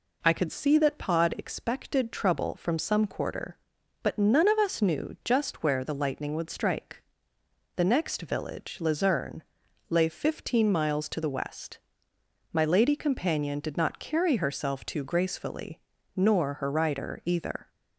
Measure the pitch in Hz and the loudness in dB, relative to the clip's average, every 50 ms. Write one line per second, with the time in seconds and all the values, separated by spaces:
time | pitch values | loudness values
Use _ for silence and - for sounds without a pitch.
0 | _ _ _ _ - 165 165 - 175 160 - - - 277 294 302 - 196 - - | _ _ _ _ 2 2 2 2 -2 -4 -4 -2 2 4 6 6 6 4 2 -2
1 | - - 175 165 170 165 - - - - - - _ 226 247 - - - - 269 | -2 0 2 4 4 2 0 -4 -8 -12 -14 -6 _ -4 -4 -4 -6 -2 -2 0
2 | 247 226 - - - 196 165 - - 85 - - - - 165 160 - - 214 214 | 0 -2 -6 0 0 0 2 2 -2 -4 -4 -4 -4 -2 -2 -2 -2 0 2 2
3 | 214 202 - - 143 - - - - - - _ _ _ _ _ _ _ _ _ | 2 0 -2 -4 -4 -4 -4 -4 -8 -8 -12 _ _ _ _ _ _ _ _ _
4 | - 208 - - 202 208 233 294 349 415 427 427 427 381 - - 214 190 156 - | -2 -2 0 2 2 4 6 6 6 4 4 4 2 0 0 0 2 2 2 0
5 | - - 80 _ _ - 240 277 294 - - - - 151 135 131 131 151 147 139 | -4 -8 -10 _ _ 2 2 2 2 -4 -8 -2 0 0 0 0 -2 -4 -2 -2
6 | 143 139 - - 147 147 151 160 165 - - - - 190 151 - _ _ - - | -2 -2 -2 -4 -4 -4 -2 -4 -4 -6 -6 -2 0 0 0 -2 _ _ -20 -20
7 | _ _ _ _ _ _ _ _ _ _ _ _ _ _ _ - 175 180 226 302 | _ _ _ _ _ _ _ _ _ _ _ _ _ _ _ 0 2 2 2 2
8 | 320 - - - 160 - 127 123 71 - - - - - - - 170 160 151 151 | 0 -2 -8 -8 -4 -4 -4 -4 -2 -6 -8 -10 -10 -12 -10 -2 0 0 0 2
9 | 190 196 170 135 73 - - 165 - _ _ _ _ _ _ _ _ _ 165 165 | 2 2 2 0 -2 -6 -10 -12 -16 _ _ _ _ _ _ _ _ _ 2 2
10 | 165 165 - - - 302 311 - _ - - 226 220 214 196 165 151 151 147 147 | 2 2 0 0 0 0 0 -2 _ 0 2 2 4 4 2 2 2 2 0 -2
11 | 156 - - - 160 147 135 131 - - - - - - - - _ _ _ _ | -4 -4 -6 -4 -4 -2 -4 -4 -6 -8 -10 -14 -16 -16 -18 -20 _ _ _ _
12 | _ _ _ _ _ _ _ _ _ _ - 170 156 151 165 190 240 262 294 - | _ _ _ _ _ _ _ _ _ _ 0 0 2 4 4 4 4 4 2 0
13 | - 302 262 - - 180 160 147 147 143 143 147 - 156 147 - 165 - - _ | 0 -2 -2 0 0 0 0 0 0 -2 -2 -4 -4 -4 -2 0 -2 -2 -2 _
14 | - - - 320 359 359 269 180 160 143 - - - 139 139 131 - - - 156 | -8 -2 -2 0 2 2 2 0 0 -2 -4 -2 -4 -4 -4 -4 -6 -6 -6 -6
15 | 135 135 - 175 185 185 - - - 135 - - - - 160 _ _ _ _ _ | -4 0 0 0 0 0 -6 -6 -8 -8 -6 -6 -10 -10 -12 _ _ _ _ _
16 | _ _ _ 185 185 214 214 185 147 139 143 - 139 139 139 156 165 156 147 - | _ _ _ 2 2 4 4 2 0 -2 -2 -4 -4 -2 0 0 0 0 -2 -4
17 | - - - - _ 170 180 170 - - - - - _ _ _ _ _ _ | -6 -8 -8 -6 _ -2 -2 -2 -2 -4 -8 -8 -10 _ _ _ _ _ _